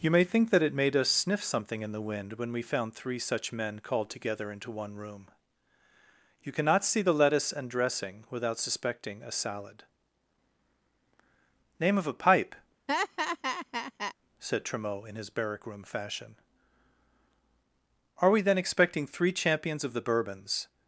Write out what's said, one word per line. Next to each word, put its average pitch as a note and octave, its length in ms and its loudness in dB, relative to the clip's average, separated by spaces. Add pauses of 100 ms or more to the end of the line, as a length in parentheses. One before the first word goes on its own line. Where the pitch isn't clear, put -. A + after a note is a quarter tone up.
You D#3+ 80 2
may F3 140 8
think A3+ 260 4
that F3 140 6
it C#3+ 100 2
made C#3 220 2
us C3+ 140 4
sniff - 340 0
something A2 400 -4
in G#2+ 80 -6
the G#2+ 100 -6
wind G#2 320 -6
when A#2 180 -6
we A#2 120 -4
found A2+ 320 -4
three B2 240 -8
such - 340 -4
men G#2+ 240 -6
called G#2+ 320 -4
together G#2+ 420 -6
into G#2 200 -10
one G#2 240 -8
room. G#2 320 -12 (1120)
You C#3+ 100 -12
cannot D#3 320 2
see G#3+ 200 0
the F3+ 120 4
lettuce D3 380 4
and C3 180 -6
dressing A#2 600 -2
without A#2 280 -2
suspecting A2+ 640 -6
a - 100 -12
salad. G#2 520 -8 (2000)
'Name G3 180 4
of D#3+ 100 0
a B2+ 60 -2
pipe!' F3 420 4 (1800)
said - 240 -2
Tremeau, G#2+ 400 -4
in G#2+ 120 -14
his G#2+ 120 -8
barrack G#2+ 380 -4
room G2+ 180 -12
fashion. A2 520 -8 (1800)
'Are F3+ 100 8
we G#3+ 100 6
then G3 180 4
expecting F3 480 2
three F3+ 280 0
champions D#3 500 0
of B2+ 80 -4
the A#2 100 -2
Bourbons?' G2+ 680 -2 (200)